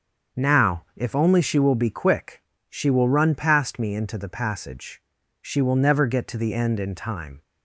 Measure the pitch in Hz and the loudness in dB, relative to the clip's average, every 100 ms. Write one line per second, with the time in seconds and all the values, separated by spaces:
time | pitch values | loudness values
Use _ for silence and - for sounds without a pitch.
0 | _ _ _ - 139 147 104 87 _ - | _ _ _ -4 2 4 4 0 _ -6
1 | 120 139 170 185 - 147 139 120 117 - | -4 2 4 4 2 2 2 2 -2 0
2 | 190 156 - - _ _ _ - 143 127 | 0 0 -4 -20 _ _ _ -4 0 2
3 | 123 143 156 147 160 151 135 - 110 104 | 2 2 2 0 2 2 0 -6 -4 -4
4 | 110 104 92 - 117 104 - 64 - - | -6 -6 -10 -6 -4 -4 -10 -14 -16 -18
5 | _ _ _ _ - 143 127 131 143 143 | _ _ _ _ -6 -2 2 2 2 2
6 | 131 123 - 113 113 104 117 110 98 92 | 2 0 -4 -4 -2 0 0 0 -4 -6
7 | 113 95 76 69 _ _ | -6 -8 -8 -16 _ _